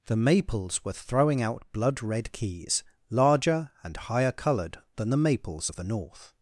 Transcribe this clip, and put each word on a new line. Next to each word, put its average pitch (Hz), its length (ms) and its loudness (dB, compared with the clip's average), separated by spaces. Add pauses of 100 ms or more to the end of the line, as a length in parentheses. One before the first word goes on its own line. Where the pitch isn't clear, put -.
The 113 80 0
maples 113 680 2
were 98 100 -8
throwing 135 500 2
out 113 280 -4
blood 123 300 -2
red 113 320 -4
keys, 90 520 -4 (260)
larger 147 600 4 (120)
and 80 140 -10
higher 123 340 0
colored 104 480 -2 (160)
than 110 140 -2
the 139 140 4
maples 101 480 -2
of - 100 -6
the 90 80 -8
North. 98 480 -8 (100)